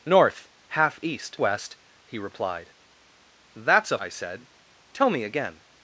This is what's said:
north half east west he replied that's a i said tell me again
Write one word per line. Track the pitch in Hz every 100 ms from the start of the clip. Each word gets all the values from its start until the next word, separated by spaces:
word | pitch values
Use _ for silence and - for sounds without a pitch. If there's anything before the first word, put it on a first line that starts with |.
north | 156 185 120 - - _ _
half | 156 156 -
east | 165 131 - -
west | 110 101 - - _ _ _
he | 113
replied | 98 - 98 85 87 _ _ _ _ _ _ _ _ 110
that's | 117 196 -
a | 113
i | 92
said | - 90 98 123 _ _ _ _
tell | - 269
me | 156
again | 107 143 110 80 _ _